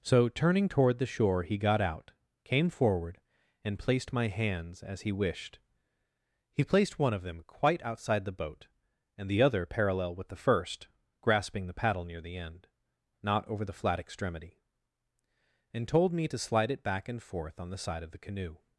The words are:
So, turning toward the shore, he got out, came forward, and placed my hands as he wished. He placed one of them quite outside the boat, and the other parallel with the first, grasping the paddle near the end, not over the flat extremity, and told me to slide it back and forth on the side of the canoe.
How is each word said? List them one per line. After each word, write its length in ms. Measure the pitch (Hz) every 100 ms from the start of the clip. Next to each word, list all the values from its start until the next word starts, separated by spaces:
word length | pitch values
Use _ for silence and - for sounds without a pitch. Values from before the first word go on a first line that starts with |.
So, 260 | - 127 120
turning 380 | - 165 185 196
toward 300 | - 127 123
the 80 |
shore, 380 | 131 - 104 92
he 160 | 85 104
got 200 | 104 107
out, 320 | 92 80 - _ _ _
came 260 | - 131 170
forward, 520 | - 120 90 82 87 _ _ _ _
and 160 | 107 101
placed 340 | - 131 -
my 160 | 127 113
hands 520 | 95 110 90 85 85
as 200 | - 95
he 100 | 107
wished. 480 | 98 95 - - - _ _ _ _ _ _ _ _ _
He 120 | -
placed 340 | 139 196 202 -
one 160 | 139
of 80 | 101
them 220 | 90 82
quite 380 | - - 147 170
outside 400 | 117 113 - 104
the 80 | 98
boat, 360 | 95 76 76 - _ _ _ _ -
and 120 | 98
the 120 | 101
other 240 | 139 107
parallel 500 | 87 - 101 92 87
with 140 | 87 90
the 80 | 95
first, 500 | - 101 80 - - _ _ _
grasping 480 | - 107 - 104 90
the 60 |
paddle 320 | - 113 95
near 160 | 87 85
the 160 | 82 90
end, 300 | 82 85 _ _ _ _ _ _
not 240 | 104 107 -
over 160 | 104
the 80 | 101
flat 260 | - 104 87
extremity, 600 | - - 98 82 90 _ _ _ _ _ _ _ _ _ _ _ _
and 120 | 117
told 280 | 117 160 185
me 160 | 170 156
to 80 | 123
slide 340 | - 113 110
it 120 | 135
back 260 | 107 95 -
and 120 | 120
forth 380 | - 90 78 -
on 100 | 90
the 80 | 92
side 260 | - 82
of 80 | 82
the 80 | 82
canoe. 400 | - 98 90 80 _